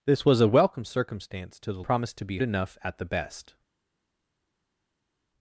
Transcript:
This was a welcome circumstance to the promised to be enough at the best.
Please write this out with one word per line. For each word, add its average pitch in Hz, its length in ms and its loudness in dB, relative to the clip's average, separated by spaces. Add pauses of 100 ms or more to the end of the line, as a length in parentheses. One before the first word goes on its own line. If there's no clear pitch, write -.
This 139 180 2
was 127 160 6
a 113 60 6
welcome 135 360 4
circumstance 101 760 -8
to - 120 -8
the 92 120 -8
promised 120 360 -2
to 104 80 -10
be 95 160 -6
enough 101 420 -2
at 92 140 -8
the - 80 -8
best. - 520 -8 (1800)